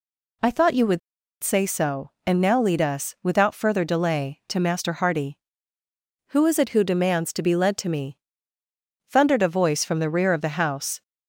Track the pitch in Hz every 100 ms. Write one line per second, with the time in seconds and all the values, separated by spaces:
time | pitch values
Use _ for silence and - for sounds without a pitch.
0 | _ _ _ _ 233 - 330 247 226 175
1 | _ _ _ _ - 196 196 - 151 139
2 | 135 _ - 180 185 247 220 165 151 139
3 | - - 185 180 202 - 214 202 170 170
4 | 175 156 139 147 - 190 175 180 - 165
5 | 180 156 139 143 _ _ _ _ _ _
6 | _ _ _ 277 320 311 269 226 190 180
7 | 185 170 165 - 170 175 185 196 180 151
8 | 135 - _ _ _ _ _ _ _ _
9 | _ 262 285 262 185 175 175 151 - 160
10 | 156 170 190 165 151 151 160 139 - -
11 | _ _